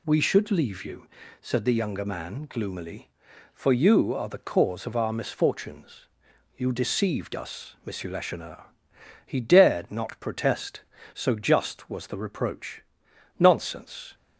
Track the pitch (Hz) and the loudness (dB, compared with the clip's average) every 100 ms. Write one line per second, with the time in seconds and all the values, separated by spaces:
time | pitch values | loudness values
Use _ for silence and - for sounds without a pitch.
0 | - 151 - 196 214 185 123 87 95 - | 2 2 4 4 4 0 0 -4 -10 -14
1 | - - - - - 117 107 113 107 98 | -16 -20 -20 -20 -2 0 2 0 -2 -4
2 | 101 92 82 117 147 120 101 92 85 104 | -4 -4 -6 -8 -8 -4 -4 -6 -8 -12
3 | - _ _ - - _ 139 123 170 220 | -18 _ _ -20 -20 _ 0 4 6 4
4 | 104 139 107 101 - 190 110 92 - 117 | 2 -2 -6 -8 -2 2 2 0 -4 -2
5 | 110 113 - - 160 - - 73 - - | -2 -2 -8 0 0 0 -12 -14 -20 -20
6 | _ _ _ _ _ _ 127 123 123 - | _ _ _ _ _ _ -4 -2 -2 0
7 | 196 131 - - - - - _ - - | 0 -2 -4 -8 -8 -14 -16 _ -14 -10
8 | 92 90 - 87 82 80 - _ _ _ | -8 -6 -6 -10 -10 -16 -20 _ _ _
9 | - - _ 135 113 180 170 87 - 107 | -20 -20 _ -6 6 8 8 4 -4 -6
10 | 113 - - - 139 - - - _ - | -6 -6 -8 -2 0 0 -6 -16 _ -20
11 | - - - 107 123 147 - - - 95 | -20 -4 -2 0 4 2 2 -12 -10 -10
12 | - 98 104 - 117 73 - - _ _ | -8 -8 -8 -4 -4 -4 -12 -16 _ _
13 | _ _ _ _ 180 147 - - - - | _ _ _ _ 6 6 -2 -10 -14 -16
14 | - - _ | -16 -20 _